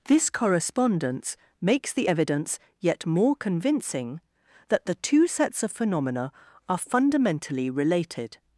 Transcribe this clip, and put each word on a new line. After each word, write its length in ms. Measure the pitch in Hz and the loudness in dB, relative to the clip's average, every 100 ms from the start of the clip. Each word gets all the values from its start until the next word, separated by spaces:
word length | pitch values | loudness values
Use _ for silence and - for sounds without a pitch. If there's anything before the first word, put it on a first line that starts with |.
This 240 | - 302 - | 4 2 2
correspondence 1080 | - 220 175 - - 247 180 135 131 - - _ _ | 0 0 2 0 0 0 0 -2 -4 -8 -12 _ _
makes 320 | 180 269 - | 0 0 0
the 160 | - 202 | -2 0
evidence 520 | 165 156 147 - - _ _ | 2 2 0 -2 -8 _ _
yet 260 | 170 - | -2 -2
more 300 | 170 165 240 | 0 2 2
convincing 880 | 285 214 170 262 294 - 139 120 151 _ _ _ - _ | 2 -2 0 0 -2 -2 -6 -8 -12 _ _ _ -20 _
that 160 | 214 | -2
the 100 | - | -2
two 320 | 170 - 294 349 | -6 2 4 4
sets 360 | - 302 - | 2 -2 -2
of 80 | 220 | -6
phenomena 600 | - 226 170 131 123 131 - - - - | -2 -2 0 -2 -2 -6 -10 -20 -20 -6
are 100 | 185 | -6
fundamentally 920 | - 247 277 294 233 151 - 131 131 | 0 2 2 2 2 0 -4 -4 -2
related. 680 | 131 147 175 165 - 117 - _ | 0 0 0 -2 -8 -12 -14 _